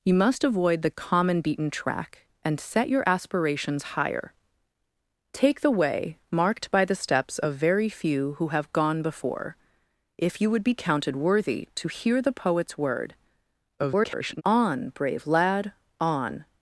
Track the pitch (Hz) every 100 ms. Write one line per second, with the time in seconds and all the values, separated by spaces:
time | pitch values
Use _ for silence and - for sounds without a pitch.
0 | - 185 202 262 285 202 180 165 160 -
1 | - 175 180 175 156 151 151 - - -
2 | 165 - _ _ 156 151 - 220 - 262
3 | - 185 - 180 156 147 - 143 - -
4 | 143 - - _ _ _ _ _ _ _
5 | _ _ _ - 277 285 302 214 147 98
6 | 170 - _ 170 180 220 - 196 190 190
7 | - 131 - - 151 139 156 196 220 -
8 | 165 139 139 143 165 156 151 - 156 160
9 | 160 - 127 - - - _ _ _ _
10 | _ - 175 - 214 226 208 240 - 147
11 | 147 135 160 208 175 101 - - 165 -
12 | 233 254 262 - 185 170 165 - 143 120
13 | - - _ _ _ _ _ _ 143 185
14 | 226 - - - 190 233 220 147 156 -
15 | 139 147 147 165 180 196 208 _ _ _
16 | 165 147 120 147 156 _